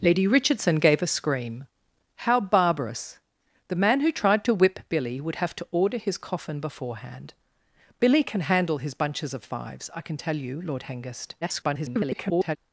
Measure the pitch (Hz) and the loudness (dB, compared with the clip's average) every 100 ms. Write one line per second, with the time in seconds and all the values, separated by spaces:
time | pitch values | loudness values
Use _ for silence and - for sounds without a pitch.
0 | 175 175 190 262 - 247 - 156 151 151 | 4 4 4 4 2 0 2 4 4 4
1 | 170 - 156 135 120 117 135 _ _ _ | 0 -2 -2 -2 -4 -10 -14 _ _ _
2 | _ - - 247 190 196 175 147 117 120 | _ -6 0 2 4 4 4 2 -4 -6
3 | - - _ _ _ _ _ 175 202 269 | -12 -18 _ _ _ _ _ 0 2 4
4 | 311 - 196 208 226 202 185 - - 160 | 0 2 2 2 2 4 4 2 -4 -2
5 | 123 127 156 - 175 - - 170 196 226 | -2 -4 -6 -4 -4 -4 -2 0 0 0
6 | - 175 - 165 - 147 147 - 123 110 | -4 -6 -6 -6 -6 -6 -6 -6 -8 -8
7 | - 127 143 _ _ _ _ _ _ _ | -12 -14 -16 _ _ _ _ _ _ _
8 | 247 294 - 208 143 180 170 147 139 - | 4 6 2 -2 2 2 2 -2 -4 -2
9 | 151 147 147 127 - 120 117 131 - 165 | -2 -2 -6 -8 -8 -8 -8 -12 -12 -12
10 | - 151 - 156 127 143 175 135 - 123 | -8 -6 -4 -4 -4 -6 -6 -6 -8 -10
11 | 123 - - - 175 - 147 139 143 123 | -10 -12 -16 -10 -8 -4 -4 -2 -4 -2
12 | 143 - - 170 175 151 _ | -2 -2 -2 -2 -2 -6 _